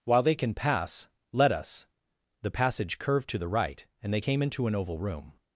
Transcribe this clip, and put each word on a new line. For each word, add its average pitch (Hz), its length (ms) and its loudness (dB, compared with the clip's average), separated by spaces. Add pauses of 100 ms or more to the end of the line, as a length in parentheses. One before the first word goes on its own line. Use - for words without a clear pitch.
"While 120 180 6
they 156 120 4
can 120 180 0
pass, 120 540 -2 (240)
let 135 200 4
us." - 360 -6 (540)
The 104 100 -2
passage 123 460 0
curved 139 320 -2
to - 80 -4
the 87 100 -2
right 87 380 -2 (160)
and 104 120 -2
they 107 80 0
came 139 260 0
into 135 240 -2
an 107 80 0
oval 87 240 -2
room. 78 340 -6 (220)